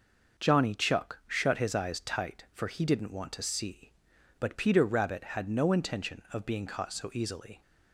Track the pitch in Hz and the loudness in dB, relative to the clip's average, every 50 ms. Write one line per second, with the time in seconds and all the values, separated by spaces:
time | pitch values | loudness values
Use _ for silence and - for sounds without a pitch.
0 | _ _ _ _ _ _ _ _ - - 151 143 131 113 104 - - - 131 - | _ _ _ _ _ _ _ _ 4 6 6 6 6 2 0 0 2 2 2 2
1 | - - - - _ - - - - 139 120 - 123 104 - 104 92 90 85 - | 0 -4 -16 -18 _ -6 -4 2 2 2 2 4 0 0 0 0 0 -2 -4 -6
2 | - - - - 92 - - - - _ _ - 113 98 - - 165 151 147 107 | -6 -4 -4 -2 -4 -4 -8 -16 -20 _ _ -6 -6 -6 -2 -2 2 2 2 0
3 | 107 - 98 95 92 - - - - - - - 113 98 - - - _ _ _ | 0 -8 -8 -8 -8 -8 -8 -6 -6 -4 -4 -4 -6 -6 -10 -12 -20 _ _ _
4 | _ _ _ _ _ _ _ _ - 104 - - - 214 202 185 139 101 117 117 | _ _ _ _ _ _ _ _ -4 -4 -4 0 2 6 6 6 6 6 4 0
5 | 104 92 95 92 - - - 107 98 98 107 120 143 175 190 180 175 - - 101 | 0 0 -2 -8 -8 -6 -6 -6 -2 -2 0 2 4 4 4 2 0 0 -4 -4
6 | 90 - 92 92 - - - 113 104 - 113 104 101 - - - 95 - - - | -4 -6 -10 -10 -12 -8 -8 -6 -4 -2 -4 -4 -4 -6 -6 -6 -6 -6 -6 -10
7 | - - - 120 113 98 95 82 - - 107 - _ _ _ _ _ _ | -10 -6 -4 -4 -4 -4 -4 -10 -12 -18 -20 -20 _ _ _ _ _ _